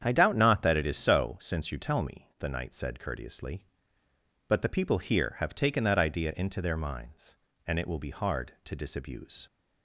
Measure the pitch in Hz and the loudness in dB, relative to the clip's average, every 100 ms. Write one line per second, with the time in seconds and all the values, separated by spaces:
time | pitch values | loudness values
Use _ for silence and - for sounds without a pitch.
0 | 123 127 196 113 113 107 87 78 73 69 | 2 6 6 8 6 6 4 4 2 0
1 | - 85 58 - - 85 - 71 - 147 | 4 4 4 -6 -4 -4 -4 -6 -2 -2
2 | 76 - _ _ 73 65 64 - 64 60 | -2 -8 _ _ -6 -6 -8 -6 -8 -6
3 | - 60 57 - 62 92 _ _ _ _ | -10 -10 -10 -10 -8 -8 _ _ _ _
4 | _ _ _ _ _ 107 113 - 185 95 | _ _ _ _ _ 0 2 -2 0 0
5 | - 101 62 - 78 - 143 135 110 98 | 2 2 2 -2 -6 0 0 2 2 4
6 | 80 85 80 - 95 98 87 80 73 62 | 2 0 -4 -2 -4 -2 -2 -2 -4 -6
7 | 58 - - - _ _ - 82 - 80 | -12 -18 -20 -20 _ _ -4 -4 -2 -4
8 | 71 - 101 67 62 _ - 73 73 71 | -6 -4 -2 -2 -6 _ -10 -8 -6 -6
9 | 65 58 - - - _ _ _ | -8 -12 -12 -14 -14 _ _ _